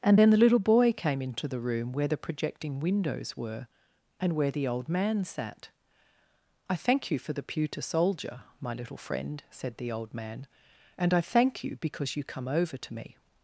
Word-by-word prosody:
And 205 -1 +8
then 215 +1 +10
the 215 - +8
little 235 +1 +8
boy 235 +4 +6
came 150 - -1
into 130 +1 -4
the 130 -2 -4
room 120 0 -2
where 145 +2 0
the 155 - +1
projecting 150 -2 -5
windows 180 -1 -1
were, 115 +1 -7 0.5
and 180 -3 +1
where 145 -2 +2
the 140 -3 -1
old 125 +2 -3
man 195 +4 +1
sat. - - -8 1.0
"I 185 - +2
thank 250 +3 +1
you 145 - +1
for 150 - -6
the 140 - -5
pewter 155 -2 -3
soldier, 165 -7 -1 0.2
my 120 -3 -5
little 120 0 -9
friend!" 70 +3 -6
said 125 -3 -8
the 120 -1 -5
old 115 -1 -6
man. 115 +4 -8 0.5
"And 180 -1 +2
I 175 - +6
thank 240 +9 +3
you - - -5
because 145 -3 -4
you 145 - -3
come 130 -1 -7
over 165 +1 0
to 130 - -10
me." 115 0 -11
150 Hz, 195 wpm, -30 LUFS, 125-185 Hz, 1.0 s, then